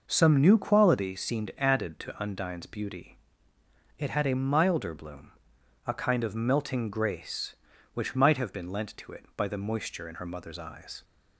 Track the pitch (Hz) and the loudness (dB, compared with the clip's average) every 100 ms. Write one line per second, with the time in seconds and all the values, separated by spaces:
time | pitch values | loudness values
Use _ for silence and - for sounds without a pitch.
0 | _ - 160 143 151 214 - 208 202 117 | _ 4 6 8 8 6 6 6 6 4
1 | 95 95 - 113 104 - 135 131 92 78 | 0 -6 -4 -4 -4 -2 2 2 -2 -8
2 | - - 104 95 92 87 - 104 104 - | -12 -6 -6 -4 -4 -6 -10 -8 -6 -8
3 | - - _ _ _ _ _ _ _ _ | -14 -20 _ _ _ _ _ _ _ _
4 | 147 151 143 127 135 147 185 165 98 78 | -4 0 0 0 0 2 2 2 -2 -8
5 | 78 71 67 _ _ _ _ _ - - | -12 -14 -18 _ _ _ _ _ -6 -4
6 | - 123 113 110 117 143 - 127 113 104 | 0 0 0 -2 0 0 0 -4 -2 0
7 | 110 85 - - - - _ _ _ - | -2 -2 -8 -8 -8 -12 _ _ _ -6
8 | 104 127 139 135 117 95 87 101 107 - | -4 4 4 4 -2 -6 -6 -6 -6 -10
9 | - 90 - - 101 101 101 113 - - | -14 -16 -14 -4 -2 -2 -2 -4 -4 -10
10 | 85 85 87 90 85 85 82 - - - | -12 -8 -8 -8 -10 -12 -12 -14 -16 -18
11 | _ _ _ | _ _ _